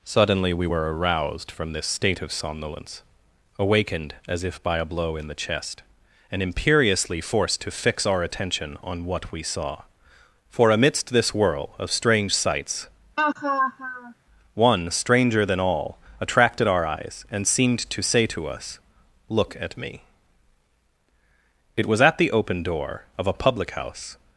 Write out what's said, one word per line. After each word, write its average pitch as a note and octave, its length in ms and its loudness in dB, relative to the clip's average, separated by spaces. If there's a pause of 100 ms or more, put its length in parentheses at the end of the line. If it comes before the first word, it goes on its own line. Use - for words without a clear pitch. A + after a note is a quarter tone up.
Suddenly F#2+ 500 2
we F2 140 0
were D#2+ 300 0
aroused D#2+ 560 -2
from D#2+ 220 -8
this D#2 140 -6
state - 340 -2
of D2+ 100 -8
somnolence, D2+ 720 -8 (540)
awakened G2 580 2 (120)
as F2 160 -4
if F2+ 200 -6
by E2+ 140 0
a E2 80 0
blow E2 320 -4
in D2+ 100 -8
the D2+ 80 -10
chest, - 480 -8 (480)
and G2 100 -2
imperiously G2 800 2
forced - 400 0
to - 100 -6
fix - 340 -2
our F#2+ 180 2
attention E2+ 600 -6
on F2 220 -6
what F2 260 -4
we E2 120 -8
saw, D2 400 -6 (680)
for A2+ 220 6
amidst A#2+ 400 4
this A#2+ 220 2
whirl E2 440 0
of F#2 140 -6
strange G#2+ 420 2
sights, - 540 -2 (1700)
one G#2 340 4
stranger A#2+ 560 4
than F#2+ 140 0
all F2+ 400 -2 (200)
attracted A#2 480 4
our F2+ 180 4
eyes - 460 -8
and G2+ 160 -2
seemed B2 440 0
to - 100 -6
say A2+ 260 2
to D#2+ 200 -8
us: - 320 -10 (500)
"Look A2 300 0
at F2 180 -8
me." - 280 -12 (1700)
It A2 80 2
was G#2+ 160 2
at D3 160 6
the F3 140 2
open G2+ 320 0
door D#2+ 420 -4 (120)
of F#2+ 100 -2
a F#2 60 0
public A#2 380 0
house. - 460 -10 (200)